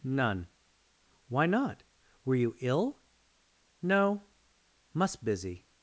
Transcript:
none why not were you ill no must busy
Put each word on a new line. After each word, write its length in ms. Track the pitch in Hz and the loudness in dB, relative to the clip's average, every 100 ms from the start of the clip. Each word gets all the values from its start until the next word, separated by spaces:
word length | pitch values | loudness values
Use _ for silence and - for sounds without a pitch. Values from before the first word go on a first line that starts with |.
none 440 | 131 135 120 95 87 _ _ _ _ _ _ _ _ | -2 0 0 -2 -8 _ _ _ _ _ _ _ _
why 180 | 123 | 0
not 380 | 165 214 269 - _ _ _ _ | 2 2 -2 -8 _ _ _ _
were 100 | 131 | -2
you 200 | 131 117 - | 0 0 -2
ill 400 | 127 139 247 - _ _ _ _ _ _ _ _ | -2 0 -2 -6 _ _ _ _ _ _ _ _
no 420 | 175 196 202 202 - _ _ _ _ _ _ | 0 4 4 0 -8 _ _ _ _ _ _
must 300 | 156 190 - | -2 -2 0
busy 420 | 110 98 92 90 _ _ | -2 -2 -4 -10 _ _